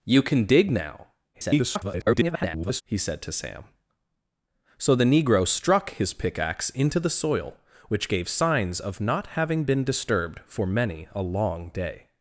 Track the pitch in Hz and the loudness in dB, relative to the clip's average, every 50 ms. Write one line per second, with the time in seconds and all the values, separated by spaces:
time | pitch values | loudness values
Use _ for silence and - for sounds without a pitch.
0 | _ - 120 135 135 - 151 131 110 95 127 160 202 190 131 95 78 73 - - | _ 4 4 4 4 4 2 2 4 6 6 6 6 4 0 -2 -2 -6 -12 -16
1 | - _ _ _ _ _ _ _ - - - 147 123 - - - - - - 90 | -20 _ _ _ _ _ _ _ -2 2 2 2 2 0 -2 -4 -6 -4 -6 -2
2 | - - 120 - - 170 160 - - 85 80 80 82 98 98 - _ _ 110 98 | 0 2 2 4 2 2 0 -2 -4 -4 -4 -4 -4 -4 -4 -6 _ _ -4 -2
3 | - - 78 76 - - - - - 58 50 - - - _ _ _ _ _ _ | -2 -4 -4 -6 -6 -8 -6 -6 -6 -8 -10 -12 -16 -20 _ _ _ _ _ _
4 | _ _ _ _ _ _ _ _ _ _ _ _ _ _ _ _ - - 135 123 | _ _ _ _ _ _ _ _ _ _ _ _ _ _ _ _ 2 2 4 6
5 | 123 123 139 160 160 127 107 92 92 - - - - - 185 202 190 - - - | 6 6 6 4 6 6 4 4 4 2 0 0 2 2 2 2 2 -4 -4 -2
6 | 98 - - - - 92 - - 80 80 82 - - - - 127 139 151 - 175 | -2 -2 -2 -4 -4 -4 -2 -2 -4 -4 -4 -6 -6 -6 -2 0 0 0 0 0
7 | 165 165 - - - 156 139 92 76 - - _ _ _ _ - - - 110 98 | -2 0 -2 0 0 0 -2 -2 -4 -6 -14 _ _ _ _ -20 -6 -4 -4 -4
8 | - - 101 92 87 - - - 160 165 156 131 101 90 87 - - 101 92 - | -2 -2 -2 -2 -2 -2 -2 0 0 2 2 0 0 -2 -4 -4 -6 -6 -6 -4
9 | 101 107 139 190 208 - - 160 160 156 160 160 151 135 135 135 131 135 127 - | -2 -2 -2 -2 -4 -6 -4 -4 -2 0 0 -2 0 0 0 0 0 0 -2 -2
10 | - - 113 90 85 82 - - _ _ - - 101 92 95 117 120 107 82 78 | -2 0 0 0 0 -4 -10 -16 _ _ -4 -4 -2 0 0 0 0 -2 -4 -8
11 | 82 - - 101 95 87 90 98 107 98 82 85 85 85 - 95 90 80 50 - | -14 -8 -6 -4 -4 -2 -2 -2 -2 -2 -4 -6 -10 -10 -6 -6 -6 -6 -6 -10
12 | _ _ _ _ | _ _ _ _